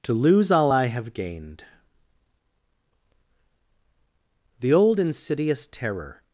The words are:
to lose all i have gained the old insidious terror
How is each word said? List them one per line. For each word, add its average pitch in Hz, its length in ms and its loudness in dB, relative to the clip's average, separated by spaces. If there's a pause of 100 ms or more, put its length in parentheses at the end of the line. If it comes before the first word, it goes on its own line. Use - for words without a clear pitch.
to 123 100 -2
lose 180 380 4
all 156 200 4
i 131 160 2
have 117 260 -6
gained 80 520 -10 (3000)
the 123 120 0
old 202 280 4
insidious 151 680 -4
terror 95 560 -10 (120)